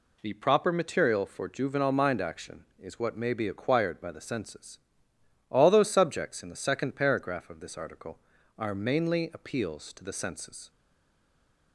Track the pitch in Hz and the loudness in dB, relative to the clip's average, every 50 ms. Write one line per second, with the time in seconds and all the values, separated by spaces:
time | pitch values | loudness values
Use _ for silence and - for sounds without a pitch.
0 | _ _ _ _ - 107 101 - - 139 135 147 - 180 170 170 165 - - 190 | _ _ _ _ -8 -8 -8 -2 2 4 4 4 4 2 0 0 -2 0 2 4
1 | 170 123 110 101 98 - - - 98 87 - - 131 139 135 143 139 135 135 139 | 4 4 4 2 0 -2 -4 -8 -8 -8 -4 -4 -4 -2 0 0 2 2 4 4
2 | 139 139 131 101 90 82 78 - - - 82 80 - _ _ _ - 92 - - | 4 2 2 0 -2 -4 -6 -10 -14 -16 -16 -20 -20 _ _ _ -14 -14 -6 -4
3 | 117 113 - 107 117 120 123 110 113 98 85 - - - 131 120 104 90 78 - | -4 -4 -4 -2 -2 -2 -2 -2 -2 -4 -4 -4 0 2 4 4 4 2 -4 -6
4 | - 87 82 - - - 120 113 95 - - - - - - _ _ _ _ _ | -10 -12 -10 -12 -10 -8 -6 -6 -6 -10 -16 -18 -18 -20 -20 _ _ _ _ _
5 | _ _ _ _ _ _ _ _ _ _ - 127 147 180 202 214 202 208 - 196 | _ _ _ _ _ _ _ _ _ _ 4 6 8 8 8 8 6 6 4 4
6 | 185 147 - 95 78 - - - - 87 87 - - 139 139 - 147 131 - - | 4 4 0 -6 -6 -6 -10 -14 -12 -12 -12 -6 -2 -2 -2 0 -2 -6 -2 0
7 | 143 143 127 101 - 92 90 82 - - 85 80 87 82 - - 80 78 78 _ | 2 2 2 0 -2 -6 -8 -8 -8 -12 -18 -16 -16 -14 -10 -10 -10 -10 -12 _
8 | - 82 80 _ _ _ _ _ _ _ _ - 110 107 101 98 104 120 135 160 | -14 -14 -14 _ _ _ _ _ _ _ _ -6 -4 -4 -4 -2 0 0 0 2
9 | 165 165 170 170 165 - - - _ - - 131 104 82 76 73 - - - - | 2 0 0 -2 -2 -4 -8 -16 _ -4 -2 -2 -2 -2 -4 -8 -14 -18 -18 -12
10 | 90 98 92 - - 95 82 - - - - - - - _ _ _ _ _ _ | -12 -10 -8 -6 -6 -6 -8 -8 -14 -14 -16 -18 -20 -20 _ _ _ _ _ _
11 | _ _ _ _ _ _ _ _ _ _ _ _ _ _ | _ _ _ _ _ _ _ _ _ _ _ _ _ _